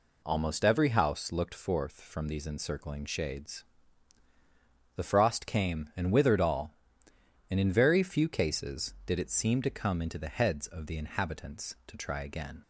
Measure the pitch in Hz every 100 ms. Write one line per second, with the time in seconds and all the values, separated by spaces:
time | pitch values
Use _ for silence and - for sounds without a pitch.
0 | _ _ - 78 78 - 104 117 147 113
1 | 76 - - 87 85 - - 85 67 -
2 | - 82 76 76 76 73 - 73 78 71
3 | 71 - 76 69 73 - - _ _ _
4 | _ _ _ _ _ _ _ _ _ -
5 | - 101 113 - - 107 92 82 76 -
6 | 90 117 135 101 85 69 76 _ _ _
7 | - _ _ _ _ 95 98 92 135 180
8 | 185 151 160 - 80 - 71 67 - -
9 | - 87 80 - 113 127 123 - 104 87
10 | 82 78 76 - 117 76 - 85 80 80
11 | 76 - 90 80 71 73 - - - -
12 | - 71 71 80 71 76